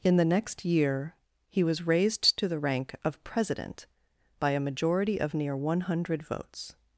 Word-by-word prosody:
In 180 -2 +6
the 170 - +6
next 190 +5 0
year 150 -2 +1 0.3
he 190 - +2
was 165 0 -1
raised 190 +7 +5
to 205 - 0
the 165 -4 -3
rank 135 -3 -2
of 155 -2 -3
President 225 -2 -4 0.5
by 145 -2 +2
a 140 - +1
majority 165 +9 0
of 150 +1 -2
near 145 -3 -2
one 155 +6 0
hundred 170 -3 -2
votes. - - -9
165 Hz, 170 wpm, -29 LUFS, 145-180 Hz, 0.5 s, In